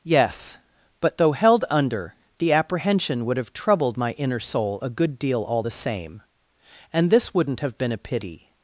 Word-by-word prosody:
Yes; - - +2 0.4
but - - 0
though 160 -3 +5
held 225 - +5
under, 120 - -1 0.2
the 170 -2 +3
apprehension 165 -5 +1
would 125 +2 -1
have 125 -5 -5
troubled 190 - +1
my 120 -1 -1
inner 130 -5 -3
soul 100 -1 -3
a 135 - -4
good 145 +1 -1
deal 130 -4 -1
all 115 0 -2
the 115 +1 -5
same; 90 -8 -7 0.7
and 165 +2 +2
this 230 -2 +4
wouldn't 155 -8 0
have 140 -6 -5
been 125 -2 -1
a - - -3
pity. 100 -7 -8
130 Hz, 180 wpm, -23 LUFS, 115-165 Hz, 0.7 s, though